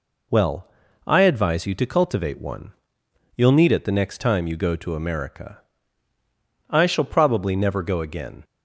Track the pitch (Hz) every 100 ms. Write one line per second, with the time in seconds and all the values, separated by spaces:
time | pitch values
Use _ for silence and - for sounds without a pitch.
0 | _ _ _ 113 85 76 - _ _ _
1 | - 170 190 120 92 85 98 98 123 175
2 | 180 104 80 67 73 50 - _ _ _
3 | _ _ _ - 123 143 165 101 - 101
4 | 98 - 123 98 85 82 90 82 - 78
5 | 85 80 69 - - - _ _ _ _
6 | _ _ _ _ _ _ _ 156 175 -
7 | 135 - 151 113 95 95 101 95 87 87
8 | 80 82 62 55 _ _